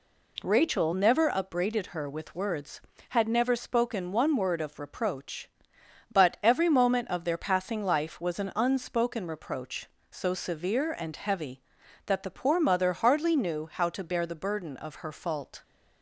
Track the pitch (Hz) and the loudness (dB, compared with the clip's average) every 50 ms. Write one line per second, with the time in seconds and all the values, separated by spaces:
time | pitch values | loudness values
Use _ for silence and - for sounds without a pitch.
0 | _ _ _ _ _ _ _ - - 175 202 240 330 320 - 214 165 156 170 185 | _ _ _ _ _ _ _ -10 -2 0 2 2 2 2 0 0 0 0 0 2
1 | 196 214 254 294 320 302 - 196 185 - - 175 180 220 214 220 180 - - 165 | 2 4 4 4 2 2 0 -2 -4 -2 -2 -2 -2 0 -2 -2 -4 -4 -6 -6
2 | 147 143 139 156 151 - - 170 196 208 175 143 123 - - - - _ _ - | -6 -4 -6 -8 -10 -8 -6 -4 -2 0 -2 -2 -4 -8 -18 -18 -20 _ _ -20
3 | - _ - 240 220 220 226 240 240 240 247 226 - - - 240 240 240 - 196 | -20 _ 2 2 2 4 2 2 2 2 0 -2 -2 0 2 2 2 2 -2 -4
4 | 180 180 190 214 277 320 311 233 190 185 175 160 156 147 _ - 147 143 - - | -4 -2 0 2 2 2 2 2 2 0 0 0 -2 -6 _ -10 -12 -12 -6 -2
5 | 233 202 147 131 - - - - - _ _ _ _ _ _ _ - - - - | -2 -2 -2 -4 -10 -12 -12 -12 -12 _ _ _ _ _ _ _ -20 -20 -20 -20
6 | _ _ - 196 185 175 - _ - 220 247 262 339 349 302 254 247 247 247 247 | _ _ 6 6 6 6 4 _ 4 4 6 6 4 4 6 6 6 4 4 2
7 | - - 180 175 165 170 165 - - - 190 185 - - 226 214 208 190 170 151 | 0 -2 -4 -2 0 -2 -2 -2 0 0 0 0 0 -2 -4 -2 0 2 2 2
8 | 151 160 - - 170 180 175 - 196 196 - - 240 262 269 254 - - - 233 | 0 -2 -6 -4 -4 -2 -2 -2 -4 -2 0 0 2 2 2 0 -2 -2 0 0
9 | 233 240 - 233 185 165 160 - - - 156 131 127 _ - - - _ _ _ | 0 0 -2 -4 -4 -4 -8 -8 -6 -6 -6 -6 -6 _ -10 -12 -12 _ _ _
10 | _ _ - - - 180 180 180 - - 170 151 170 185 214 254 302 330 - - | _ _ -12 -4 -2 -2 -2 -2 -4 -6 -4 -4 -2 -2 0 0 -2 -2 -4 -6
11 | 160 160 156 - - 208 196 175 160 131 131 _ _ _ _ _ - - - _ | -6 -8 -8 -6 -4 -4 -2 -2 -4 -8 -10 _ _ _ _ _ -20 -20 -20 _
12 | _ - 196 190 - 190 _ - - 262 320 359 330 220 180 175 185 180 175 - | _ -2 -2 -2 -2 -10 _ -2 0 2 2 4 4 4 4 4 2 0 0 2
13 | - 233 277 302 302 339 330 294 208 175 156 151 156 160 - - 175 175 - - | 2 2 4 4 2 0 0 2 0 0 -2 -4 -6 -8 -2 -2 -2 -2 -2 -6
14 | 180 160 180 175 170 165 170 156 - 196 208 208 185 156 135 - - 156 - - | -6 -4 -2 -2 -2 -4 -6 -6 -4 -4 -4 -4 -6 -8 -10 -8 -10 -10 -10 -8
15 | - 156 151 - - 175 156 147 - _ - - _ _ _ _ _ _ _ _ | -10 -10 -10 -6 -4 -4 -4 -4 -6 _ -16 -20 _ _ _ _ _ _ _ _